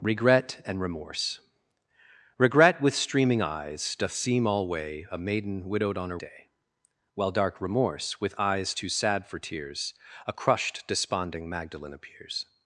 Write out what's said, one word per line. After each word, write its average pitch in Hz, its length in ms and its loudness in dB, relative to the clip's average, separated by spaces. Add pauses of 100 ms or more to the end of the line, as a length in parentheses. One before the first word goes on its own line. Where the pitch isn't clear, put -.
REGRET 117 640 2
AND 95 160 -4
REMORSE 82 600 -6 (960)
Regret 147 420 10
with 139 140 4
streaming 127 440 2
eyes 76 560 -4
doth 101 180 -2
seem 123 340 0
alway 85 640 -2
A 90 60 -6
maiden 98 520 -4
widowed 104 260 0
on 92 140 -6
her 90 80 -6
day. - 320 -14 (680)
While 95 180 -2
dark 98 280 0
Remorse, 95 600 -2
with 98 180 -4
eyes 98 340 -2
too - 140 -8
sad 101 400 -2
for 85 120 -12
tears, 73 540 -10 (320)
A 110 60 -6
crushed, - 560 -2
desponding 87 640 -4
Magdalene 82 440 -10
appears. - 540 -14 (180)